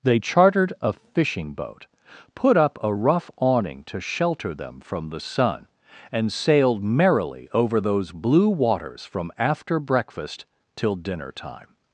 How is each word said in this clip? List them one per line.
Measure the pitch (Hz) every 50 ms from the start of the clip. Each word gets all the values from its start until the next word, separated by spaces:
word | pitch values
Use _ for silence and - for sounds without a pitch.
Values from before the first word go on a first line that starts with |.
| -
They | 131 120
chartered | 113 - - - 175 180 196 190 196 185 185 - _
a | - 90
fishing | - _ _ _ _ 170 156 - - 98 80 76
boat, | 71 - 71 57 53 - - _ _ _ _ - - - - _ _
put | - - 277 233
up | 175 151 143 _ -
a | - 107
rough | 104 101 107 131 170 175 - - _ -
awning | 135 131 131 120 104 80 65 69 73
to | - - 98
shelter | - - - - 170 170 165 - - 95
them | 80 73 73 64 64 65
from | - - 101 85 80 80
the | 80 78
sun, | - - - - 127 110 76 64 - _ _ _ _ _ - - - -
and | - 113 110 107
sailed | - - - - 151 147 135 127 120 101
merrily | 101 104 113 139 180 190 156 113 87 71 65 64 64 -
over | - 113 120 110 113 110
those | 95 104 101 101 95 -
blue | - 85 78 117 143 170 202 214
waters | 202 156 127 117 104 90 80 71 60 - -
from | - - 95 85 85 - -
after | 117 135 151 - - - 170 160
breakfast | 147 131 131 123 110 - - 101 76 73 - - - _ _ _ _ _ _
till | - - 107
dinner | 98 90 82 95 92 82 69 65
time. | - - - 69 62 - - _ _ _ _ _